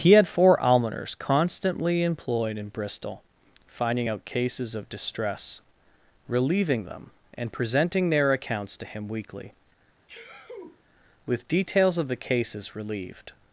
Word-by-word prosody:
He 180 +5 +9
had 210 -2 +9
four 185 +2 +6
almoners 125 -3 +2
constantly 170 +3 +1
employed 120 -10 -2
in 105 0 -8
Bristol, 105 -1 -5 0.5
finding 120 0 -1
out 110 -2 -5
cases 125 -1 -1
of 105 -2 -8
distress, - - -4 0.7
relieving 130 - +1
them, - - -14 0.3
and 120 -2 -6
presenting 160 - +1
their 145 -4 +4
accounts 115 -7 -3
to - - -11
him 105 0 -10
weekly, 110 -2 -9 1.7
with 120 0 -3
details 185 +1 +3
of 165 - 0
the 125 -1 -3
cases 110 -7 -2
relieved. 105 -4 -9
125 Hz, 125 wpm, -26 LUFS, 110-170 Hz, 1.7 s, He